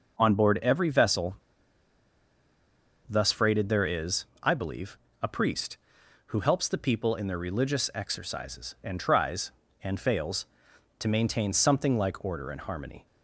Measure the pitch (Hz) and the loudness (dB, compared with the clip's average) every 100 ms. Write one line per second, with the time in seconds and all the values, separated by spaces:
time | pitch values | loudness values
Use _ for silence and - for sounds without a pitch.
0 | _ - 113 101 104 98 123 151 175 135 | _ 2 4 6 6 6 2 2 2 4
1 | 110 - 87 101 _ _ _ _ _ _ | 4 2 -2 -6 _ _ _ _ _ _
2 | _ _ _ _ _ _ _ _ _ _ | _ _ _ _ _ _ _ _ _ _
3 | - 107 101 - 107 107 101 107 87 85 | -2 2 2 2 2 4 2 2 2 0
4 | 82 - - _ 143 156 82 60 95 - | -2 -6 -8 _ 0 0 -2 -6 -10 -14
5 | _ _ 120 - 208 78 - - _ _ | _ _ -6 0 -2 -2 -8 -14 _ _
6 | _ _ _ 107 131 180 - - - 113 | _ _ _ 0 2 0 0 -2 0 0
7 | 117 104 101 87 90 101 135 143 - 104 | 0 0 -2 -2 -2 -2 -2 -2 -4 -6
8 | 98 - - 76 - - 60 - 104 92 | -8 -8 -8 -10 -10 -12 -14 -12 -8 -6
9 | - 135 71 90 - _ _ _ 95 98 | 2 2 2 -4 -10 _ _ _ -6 -2
10 | 135 101 78 95 - _ _ - _ _ | 0 0 -2 -6 -10 _ _ -20 _ _
11 | 110 110 113 - 104 92 147 139 143 120 | 0 2 2 0 -2 0 2 2 2 2
12 | 98 - 98 80 67 71 - 82 71 76 | 0 -2 -6 -6 -6 -8 -8 -8 -8 -14
13 | _ _ | _ _